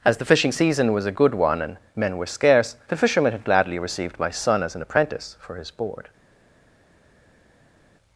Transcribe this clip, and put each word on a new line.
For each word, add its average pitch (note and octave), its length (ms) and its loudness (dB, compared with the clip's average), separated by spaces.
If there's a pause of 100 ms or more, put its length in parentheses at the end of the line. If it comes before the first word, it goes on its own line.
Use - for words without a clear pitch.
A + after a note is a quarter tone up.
As A#2 140 4
the B2+ 80 -8
fishing D#3 260 4
season C#3 420 0
was G2+ 120 -2
a G2+ 60 -2
good C3 240 2
one, E2 260 2
and D#2+ 160 -8 (180)
men G2 220 -4
were F2 80 -4
scarce, C3 500 2 (120)
the E3+ 100 -4
fisherman D#3+ 360 0
had G#2 100 -10
gladly F#2 340 2
received F2 420 -8
my E2+ 120 -4
son G#2+ 320 -2
as E2 100 -6
an F2 80 -10
apprentice - 640 -4
for F2+ 160 -14
his E2 140 -14
board. - 360 -10 (2000)